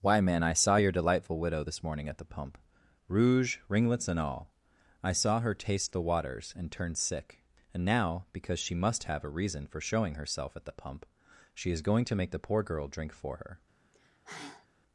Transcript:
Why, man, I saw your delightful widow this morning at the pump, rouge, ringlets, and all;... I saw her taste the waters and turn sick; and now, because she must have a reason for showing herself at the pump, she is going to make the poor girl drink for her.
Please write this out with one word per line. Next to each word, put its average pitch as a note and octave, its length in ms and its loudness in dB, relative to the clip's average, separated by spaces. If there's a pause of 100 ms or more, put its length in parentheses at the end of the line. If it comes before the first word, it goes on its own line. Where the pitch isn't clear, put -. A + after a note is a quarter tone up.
Why, G#2 180 6
man, F2 220 4
I E2 120 2
saw G2+ 240 4
your G2+ 180 4
delightful E2+ 460 2
widow D#2+ 260 0
this D2+ 200 -8
morning D2+ 240 -4
at D2 120 -8
the - 60 -10
pump, - 340 -10 (480)
rouge, B2 500 4 (100)
ringlets, A#2 400 2
and E2+ 120 0
all;... C#2+ 340 -4 (500)
I F#2+ 80 0
saw G#2+ 280 2
her A2+ 160 0
taste - 360 -2
the F2+ 120 -2
waters D#2+ 520 -2
and E2+ 160 -6
turn E2+ 220 -4
sick; - 500 -6 (300)
and F2+ 100 -2
now, F#2 480 0
because F2+ 280 -4
she - 160 -4
must G2 300 0
have D2 200 -4
a D2 40 -6
reason D#2+ 360 -4
for D#2 160 -10
showing G#2+ 320 0
herself D2 420 -6
at - 100 -14
the - 140 -12
pump, - 280 -12 (480)
she - 160 -2
is E2 100 0
going G#2+ 240 2
to A#2 100 -2
make F#2 140 0
the - 80 -6
poor G#2 240 0
girl D#2 260 -4
drink D2+ 240 -8
for C2+ 260 -8
her. - 260 -14 (1300)